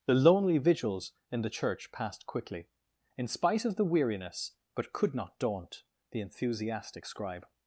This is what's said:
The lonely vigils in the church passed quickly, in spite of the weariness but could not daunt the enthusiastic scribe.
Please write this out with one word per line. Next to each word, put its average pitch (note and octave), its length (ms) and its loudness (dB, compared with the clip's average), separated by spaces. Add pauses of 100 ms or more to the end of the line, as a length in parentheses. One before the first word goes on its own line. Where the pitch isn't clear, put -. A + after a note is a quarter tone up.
The C3 80 6
lonely E3+ 420 6
vigils B2+ 560 0 (180)
in A#2 120 0
the A2 60 0
church - 420 -4
passed - 340 -8
quickly, F#2 440 -8 (480)
in A#2+ 100 -4
spite G#3+ 380 0
of G#3 100 -2
the G#3 100 2
weariness A#2 680 0 (220)
but - 160 -6
could C#3+ 220 -2
not G#2 240 -8
daunt G2+ 460 -4 (280)
the A#2 80 -4
enthusiastic G#2+ 840 -6
scribe. F#2 440 -10 (180)